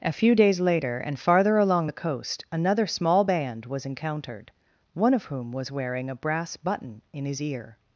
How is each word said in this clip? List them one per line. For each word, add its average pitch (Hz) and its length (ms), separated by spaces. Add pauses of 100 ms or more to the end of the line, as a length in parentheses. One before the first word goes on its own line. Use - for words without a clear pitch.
A 165 80
few 226 220
days 202 260
later 160 380
and 139 220
farther 196 400
along 185 280
the 156 60
coast - 640
another 185 340
small 175 380
band 139 420
was 131 200
encountered, 135 680 (420)
one 233 220
of 214 100
whom 123 280
was 131 180
wearing 127 360
a 131 80
brass 160 400
button 131 460 (120)
in 143 120
his 139 160
ear. 127 380 (160)